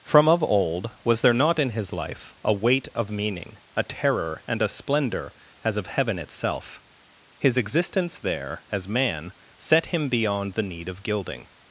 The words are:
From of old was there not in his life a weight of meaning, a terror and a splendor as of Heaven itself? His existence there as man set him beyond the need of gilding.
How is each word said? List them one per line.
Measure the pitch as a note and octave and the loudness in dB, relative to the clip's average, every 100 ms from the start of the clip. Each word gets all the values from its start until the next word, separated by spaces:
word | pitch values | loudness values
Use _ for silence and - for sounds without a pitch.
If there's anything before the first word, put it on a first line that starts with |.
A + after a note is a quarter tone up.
From | - D3+ D#3 | 8 6 8
of | E3+ | 4
old | E3+ G2+ F2 E2+ A2 - | 4 2 2 -2 -6 -4
was | A#2 A#2 | 0 4
there | B2 | 4
not | A#2 D3+ E3 | 4 2 2
in | C3+ | 0
his | A2 G2 | -2 -4
life | F2+ D#2 - - - | -4 -6 -8 -14 -4
a | - | 0
weight | G2+ A2+ C3 - | 2 4 2 0
of | A2+ G#2 | -6 -4
meaning, | G#2 G#2+ F#2 - - - | -2 -2 -4 -10 -18 -6
a | - | -4
terror | G#2+ - C#3+ A2+ E2 D#2 | -4 0 0 2 -2 -6
and | - A2 | -4 -2
a | A2 | -2
splendor | - - C#3+ C3+ F#2 C#2 - - - | -2 -2 0 0 -2 -6 -14 -20 -4
as | A#2 G2+ | -2 -2
of | F#2 | -2
Heaven | - A#2+ F#2 | -2 0 -2
itself? | D#2 - G#2+ D2 - - - - - - - - | -6 -4 -2 -2 -8 -18 -20 -20 -20 -20 -20 0
His | C#3 B2 | 2 2
existence | G2+ D3+ F3+ G3 F3 - | 0 0 0 -2 -2 -4
there | G2 D#2 C#2 D#2 - | -2 -2 -4 -8 -6
as | G2+ F#2 | -6 -2
man | A2+ B2+ D#2+ E2 - - - | 0 0 -2 -8 -14 -20 -10
set | - D#3+ - | 2 2 2
him | E3 C#3+ | -2 0
beyond | A#2+ G#2+ G2+ G2+ | 0 0 0 -2
the | G2 | -2
need | G2+ E2+ E2+ | -4 -4 -8
of | F#2 | -8
gilding. | G#2+ G#2 F2 B1+ B1 - - | -4 -4 -4 -10 -12 -20 -20